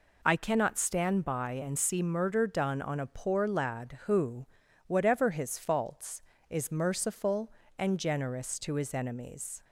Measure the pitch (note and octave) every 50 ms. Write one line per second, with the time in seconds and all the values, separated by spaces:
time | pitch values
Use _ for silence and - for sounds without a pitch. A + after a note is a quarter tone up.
0 | _ _ _ _ - D#3+ E3 E3 - - A3 A3+ G#3+ - - - - - - F3
1 | F3 F#3 G3 G3 E3+ C#3+ C3+ B2 B2 B2 B2+ C3 C#3+ C#3 C#3 D3 - - F#3+ F3+
2 | F3 E3+ E3+ E3+ F3+ F#3+ F#3+ A3 A3+ G#3+ - E3 C#3+ C#3 C3+ C#3 C#3+ - C#3+ D3
3 | C#3 - _ - - F#3+ F#3+ G3 G#3 G#3+ G3+ E3 C#3 B2 A#2 A2+ B2 B2 C#3+ -
4 | - - G#3 G3 D#3 A#2+ A#2+ A#2+ C3 - - _ _ _ _ _ _ - F3 F#3
5 | F#3 G#3+ B3 A#3+ C4+ A#3 D#3+ D#3 C3+ A#2+ - - - - D#3+ C#3+ A2+ - - _
6 | - - - - - - _ _ _ _ - D#3+ C#3 - D#3 D#3 E3 F3+ F#3 -
7 | - A3 - - - G3+ G3 G#3 A3+ - - - - - _ - F#3+ F#3+ F#3+ E3
8 | - E3 D3+ C#3+ C3+ B2+ B2+ B2+ B2+ - - - - - D3 D3 C#3+ - - C3+
9 | B2+ B2+ A#2+ B2 B2 - - C#3+ - - - - - _